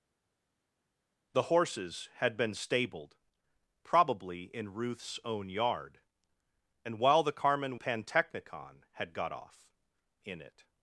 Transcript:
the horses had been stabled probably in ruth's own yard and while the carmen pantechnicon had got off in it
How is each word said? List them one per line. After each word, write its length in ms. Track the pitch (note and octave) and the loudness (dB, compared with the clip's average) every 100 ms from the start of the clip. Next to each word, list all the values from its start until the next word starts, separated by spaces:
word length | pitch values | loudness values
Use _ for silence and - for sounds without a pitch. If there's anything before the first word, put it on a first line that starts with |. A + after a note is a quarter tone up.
| _ _ _ _ _ _ _ _ _ _ _ _ _ | _ _ _ _ _ _ _ _ _ _ _ _ _
the 100 | B2+ | 0
horses 640 | A#2+ E3+ E3+ - F2+ D#2+ - - | 4 4 4 -2 -8 -10 -14 -2
had 200 | B2 A2 | -2 0
been 180 | A2+ | -2
stabled 640 | G2 - B2+ A#2+ E2+ D2+ _ _ _ _ _ _ _ | -2 -2 0 0 -6 -14 _ _ _ _ _ _ _
probably 680 | - E3+ E3 G#2 F#2 F2 F2+ | 4 4 4 0 -4 -8 -8
in 240 | A#2+ G#2 | -8 -8
ruth's 460 | G2 A#2+ A#2 - - | -4 -4 -6 -10 -10
own 260 | A#2 A2 F#2+ | -6 -6 -4
yard 520 | F#2+ A#2+ F2+ C#2 - _ _ _ _ _ _ _ _ | 0 0 0 -8 -20 _ _ _ _ _ _ _ _
and 140 | A#2 A2 | -10 2
while 240 | C3 D#3 | 6 6
the 160 | D3 - | 4 2
carmen 400 | C#3+ C#3+ C3+ | 2 2 -2
pantechnicon 1080 | A#2+ C3 A2+ G#2 D#3+ E3 G2 - D#2+ C#2 C2+ _ | -4 -2 -4 2 0 0 -8 -10 -14 -14 -20 _
had 200 | - F#2+ | -10 -8
got 200 | E2+ E2 | -4 -6
off 380 | D2 - - _ _ _ _ _ _ | -6 -14 -20 _ _ _ _ _ _
in 180 | G#2 F2 | -14 -12
it 240 | C#2 _ _ _ | -14 _ _ _